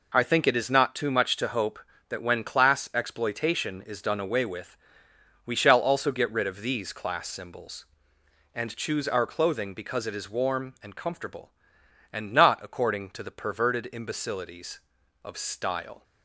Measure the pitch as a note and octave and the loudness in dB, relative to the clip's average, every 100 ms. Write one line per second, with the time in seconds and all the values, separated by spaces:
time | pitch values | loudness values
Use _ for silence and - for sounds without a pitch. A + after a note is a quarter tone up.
0 | _ B2+ B2 E3 C3+ B2 A2 C3 B2+ - | _ 0 4 4 4 0 2 4 4 0
1 | D3 B2+ A#2+ - A2+ A#2 G#2+ - - _ | 0 0 2 0 -2 0 -2 -4 -20 _
2 | _ A#2 A#2 A#2 - C3 C3 C#3 - A#2 | _ -4 0 0 2 4 4 4 -2 -4
3 | A#2 - A2+ G#2 E3 E3+ G#2+ F#2+ - G#2 | -4 -2 -2 0 -2 0 -4 -8 -10 -6
4 | A2 G#2 G2 A#2+ A#2 F2+ F2+ _ _ - | -2 -2 0 0 0 -4 -10 _ _ -20
5 | _ _ _ _ - A#2+ D3 B2 A2 C#3 | _ _ _ _ -4 4 8 8 8 2
6 | D3 B2+ A#2 A2 G2 F#2+ A2 B2 F#2 - | 2 0 0 2 0 -2 -4 -4 -6 -6
7 | F#2 F2 - - F2 F2 F2 - - _ | -4 -4 -6 -10 -12 -14 -14 -16 -16 _
8 | _ _ _ _ _ A#2+ A#2 - - D3+ | _ _ _ _ _ -6 -6 -6 -2 -2
9 | - B2 A#2 - E3 B2 G2+ F#2+ G#2 B2+ | 2 2 2 2 2 2 -4 -6 -4 -4
10 | A2 G2+ G2 A2+ C3 C3 C3 _ G#2 - | -2 -6 -4 -2 0 0 -4 _ -16 -8
11 | E3+ F3 G#2+ F2 - _ _ _ _ _ | -8 -6 -10 -12 -16 _ _ _ _ _
12 | _ A2 G#2 B2 D#3+ - - - A#2+ G2+ | _ -10 0 6 6 4 -6 0 0 0
13 | F#2+ - G2+ - G#2+ G2 A#2+ A#2+ A2+ A#2 | -6 -10 -12 -6 -6 0 0 0 -6 -10
14 | A2 - A#2+ G2 F2 F2 F2 - _ _ | -8 -6 -6 -6 -8 -12 -14 -16 _ _
15 | _ _ - - - - G2 F2 E2+ - | _ _ -14 -10 -10 -4 -2 -2 -6 -16
16 | _ _ | _ _